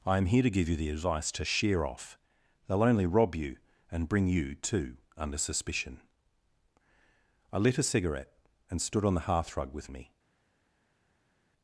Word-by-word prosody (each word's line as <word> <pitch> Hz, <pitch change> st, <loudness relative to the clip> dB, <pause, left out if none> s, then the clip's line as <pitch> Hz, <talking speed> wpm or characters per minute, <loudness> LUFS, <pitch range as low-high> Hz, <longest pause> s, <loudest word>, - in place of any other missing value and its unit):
I 95 Hz, 0 st, +2 dB
am 95 Hz, -, +3 dB
here 125 Hz, +8 st, +5 dB
to 130 Hz, -, +4 dB
give 95 Hz, -5 st, +1 dB
you 85 Hz, -, +1 dB
the 80 Hz, -1 st, -3 dB
advice 80 Hz, +1 st, -1 dB
to -, -, -4 dB
sheer 95 Hz, -7 st, +2 dB
off! -, -, -10 dB, 0.5 s
They'll 95 Hz, +3 st, +1 dB
only 115 Hz, -5 st, +5 dB
rob 90 Hz, +1 st, +4 dB
you 70 Hz, -6 st, -6 dB, 0.3 s
and 85 Hz, -1 st, -4 dB
bring 100 Hz, -3 st, +3 dB
you, 80 Hz, -6 st, 0 dB
too, -, -, -3 dB, 0.2 s
under 75 Hz, -1 st, -6 dB
suspicion." 65 Hz, -3 st, -2 dB, 1.5 s
I 95 Hz, -, -1 dB
lit 125 Hz, +4 st, +4 dB
a -, -, +2 dB
cigarette -, -, 0 dB, 0.4 s
and 85 Hz, -2 st, -3 dB
stood 105 Hz, +2 st, 0 dB
on 100 Hz, -, +4 dB
the 85 Hz, -1 st, -2 dB
hearthrug 80 Hz, -5 st, -2 dB
with 75 Hz, -3 st, -11 dB
me. 65 Hz, -2 st, -16 dB
85 Hz, 165 wpm, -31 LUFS, 75-100 Hz, 1.5 s, here